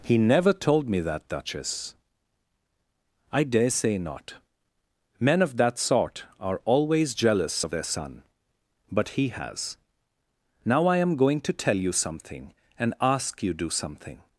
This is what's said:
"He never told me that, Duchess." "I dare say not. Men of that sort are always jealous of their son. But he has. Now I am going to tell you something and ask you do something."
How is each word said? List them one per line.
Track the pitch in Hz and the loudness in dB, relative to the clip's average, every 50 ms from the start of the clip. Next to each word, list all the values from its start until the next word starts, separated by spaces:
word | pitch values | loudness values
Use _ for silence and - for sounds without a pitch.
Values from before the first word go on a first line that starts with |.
| - | 2
"He | - 120 | 2 4
never | 113 110 110 131 175 180 202 190 | 4 6 6 4 4 4 2 0
told | - - 151 147 156 147 120 | 2 2 2 2 2 2 0
me | 98 90 | -2 -2
that, | 82 80 78 80 _ | -2 -2 -6 -6 _
Duchess." | _ 78 69 - - - 71 64 - - - - - - _ _ _ _ _ _ _ _ _ _ _ _ _ _ _ _ _ _ _ _ _ _ _ _ _ _ _ | _ -10 -8 -8 -8 -10 -8 -8 -8 -8 -8 -12 -14 -16 _ _ _ _ _ _ _ _ _ _ _ _ _ _ _ _ _ _ _ _ _ _ _ _ _ _ _
"I | - 139 156 | 0 0 0
dare | 135 117 110 117 127 | 4 4 4 4 4
say | - - - 113 104 | 2 0 0 0 0
not. | 95 87 80 69 62 _ - - - _ _ _ _ _ _ _ _ _ _ _ _ _ _ _ _ | 0 -4 -6 -8 -10 _ -18 -20 -20 _ _ _ _ _ _ _ _ _ _ _ _ _ _ _ _
Men | 120 135 160 185 185 | 2 2 4 4 2
of | 147 123 | 0 2
that | 117 120 120 120 | 2 2 2 2
sort | - - - 139 117 87 78 _ - - - _ _ | -2 0 2 2 2 2 0 _ -14 -18 -18 _ _
are | 101 95 95 - _ | -4 -4 -4 -2 _
always | 110 123 143 151 151 160 160 160 139 110 | 2 2 2 4 2 2 0 0 -2 -2
jealous | - 117 113 107 98 82 73 - - | 2 2 4 4 2 0 -2 -2 -4
of | - 80 | -4 -4
their | 82 80 78 | -4 -6 -4
son. | - - - 76 67 64 58 _ _ _ _ _ _ _ _ _ _ _ _ _ _ | -6 -6 -6 -8 -10 -12 -18 _ _ _ _ _ _ _ _ _ _ _ _ _ _
But | - - 208 - | -2 -2 -2 0
he | - - 135 123 | -2 -2 -2 -2
has. | 101 85 67 58 52 - - - - _ _ _ _ _ _ _ _ _ _ _ _ _ _ _ _ _ _ | -4 -8 -10 -10 -10 -10 -12 -12 -12 _ _ _ _ _ _ _ _ _ _ _ _ _ _ _ _ _ _
Now | 113 123 151 170 | 2 2 4 4
I | 180 180 | 2 2
am | 180 175 180 170 | 2 2 0 2
going | 131 131 135 147 151 | 4 4 2 2 0
to | - - | -2 -4
tell | 180 - - 135 104 | -6 -2 0 0 0
you | 95 92 92 | 2 0 0
something | 85 - - 87 82 78 - - 78 65 67 - _ _ _ _ _ | -2 -2 -4 -4 -8 -10 -14 -14 -16 -16 -16 -18 _ _ _ _ _
and | - 120 117 - _ | -4 -4 -4 0 _
ask | 123 131 135 131 - - - - | 2 2 2 0 -2 -8 -6 -4
you | - 92 | -2 -2
do | 85 80 85 80 | -2 -2 -4 -4
something." | - - - 76 73 - - - 67 - _ _ _ | -4 -4 -6 -8 -10 -12 -14 -16 -16 -16 _ _ _